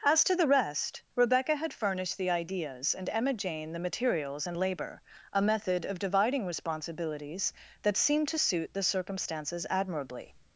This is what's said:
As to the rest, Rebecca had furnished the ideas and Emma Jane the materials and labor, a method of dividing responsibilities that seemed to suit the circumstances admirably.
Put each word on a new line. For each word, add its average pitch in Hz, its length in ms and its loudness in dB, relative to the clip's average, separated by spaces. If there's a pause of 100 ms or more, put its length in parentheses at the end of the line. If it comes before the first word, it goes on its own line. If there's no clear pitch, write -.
As 302 200 6
to 370 120 2
the 330 120 4
rest, 233 560 2 (120)
Rebecca 254 400 4
had 294 200 -4
furnished 185 420 -2
the 180 140 0
ideas 165 640 -2
and 185 140 -4
Emma 240 240 0
Jane 160 380 -4
the 165 60 -4
materials 165 680 -2
and 175 120 -4
labor, 175 460 -2 (300)
a 196 100 4
method 202 420 2
of 185 140 -2
dividing 202 480 2
responsibilities 160 1040 -4 (300)
that 208 140 2
seemed 294 320 2
to 320 100 -2
suit - 380 0
the 196 80 0
circumstances 175 880 -2
admirably. 156 640 -2 (200)